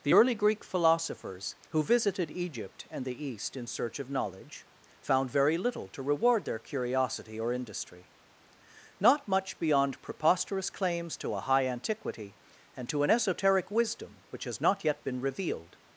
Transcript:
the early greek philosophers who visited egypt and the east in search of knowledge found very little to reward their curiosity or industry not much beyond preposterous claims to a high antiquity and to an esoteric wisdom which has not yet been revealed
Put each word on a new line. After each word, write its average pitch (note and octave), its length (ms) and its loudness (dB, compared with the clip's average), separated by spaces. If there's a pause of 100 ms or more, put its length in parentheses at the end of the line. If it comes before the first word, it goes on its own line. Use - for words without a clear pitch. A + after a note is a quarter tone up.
the D3 120 4
early A3+ 240 6
greek G#3 280 0
philosophers D#3+ 920 0 (160)
who D#3 100 2
visited F#3+ 480 2
egypt C#3 640 -8
and D3 120 -4
the B2+ 200 -4
east B2+ 340 -6
in B2 80 -6
search A#2 320 -4
of C3 140 -6
knowledge A2+ 560 -6 (340)
found C3+ 300 2
very C#3+ 260 4
little F#3 300 -2
to C3+ 160 -10
reward F3 420 2
their A2+ 140 -2
curiosity B2 800 -2
or A#2 120 0
industry A2 600 -6 (880)
not C4 280 4
much F#3+ 300 -2
beyond C#3 460 2
preposterous F3+ 680 0
claims E3+ 480 -4
to B2 160 -4
a G2 80 -2
high C3+ 240 4
antiquity A#2+ 680 -4 (400)
and B2 140 -6
to D3 120 0
an C#3+ 80 2
esoteric G3 640 2
wisdom G#3+ 580 -2
which - 140 -8
has A#2+ 180 -6
not F3+ 220 2
yet D3+ 200 0
been B2+ 160 -2
revealed B2+ 580 -4 (200)